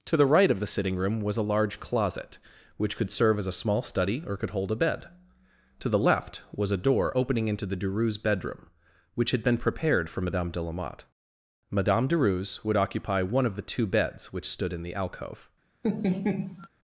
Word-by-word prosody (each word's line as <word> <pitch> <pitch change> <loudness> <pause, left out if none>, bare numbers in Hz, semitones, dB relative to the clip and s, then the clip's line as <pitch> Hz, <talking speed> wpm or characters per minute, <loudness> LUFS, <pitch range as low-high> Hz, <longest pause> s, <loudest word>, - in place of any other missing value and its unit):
To 165 - +1
the 145 - +7
right 160 +8 +6
of - - 0
the 105 - -3
sitting 95 -2 0
room 100 +4 -1
was 105 +1 -1
a 110 - +1
large 105 0 0
closet, - - -3 0.4
which 105 0 -2
could 110 -4 -2
serve 110 0 +6
as 95 - -3
a - - -2
small 105 +3 +3
study 100 - -1
or 100 - -4
could 100 +1 -5
hold 95 +1 -3
a - - +1
bed; 165 +8 -1 0.7
to - - -3
the - - +3
left - - +1
was 100 -1 -1
a 100 - +2
door 130 +5 +1
opening 125 -3 +1
into 105 -1 -2
the 100 0 -4
Derues' 105 +3 -1
bedroom, 105 -5 -2 0.5
which 120 0 +1
had 125 -3 0
been 120 0 +3
prepared 130 - +1
for 80 - -6
Madame 90 -1 -2
de 85 - -4
Lamotte. 85 +2 -7 0.6
Madame 105 +5 +2
Derues 100 - +1
would 110 0 +1
occupy 95 -1 0
one 125 +8 +1
of 110 -6 -1
the 105 - -6
two 115 +2 -1
beds 95 - 0
which - - -2
stood 90 - 0
in 85 -1 -6
the 85 0 -8
alcove. 95 -3 -8
105 Hz, 200 wpm, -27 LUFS, 95-115 Hz, 0.7 s, the